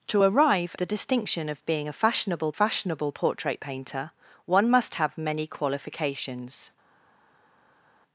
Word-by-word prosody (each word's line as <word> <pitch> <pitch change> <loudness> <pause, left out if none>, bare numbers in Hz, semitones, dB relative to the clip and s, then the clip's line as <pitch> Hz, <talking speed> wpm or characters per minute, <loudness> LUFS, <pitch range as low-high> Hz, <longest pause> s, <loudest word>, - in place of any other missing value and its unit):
To 205 -2 +4
arrive 195 - +4
the 180 - -1
distinction 210 - -1
of 150 -1 -7
being 150 -2 -1
a 150 - -6
fashionable 185 -8 +1
fashionable 160 -5 0
portrait - - -2
painter 135 +1 -7 0.3
one 195 +6 +4
must 250 -1 +4
have 155 -3 -1
many 155 -1 -2
qualifications. 140 -3 -4
160 Hz, 120 wpm, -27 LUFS, 145-205 Hz, 0.3 s, To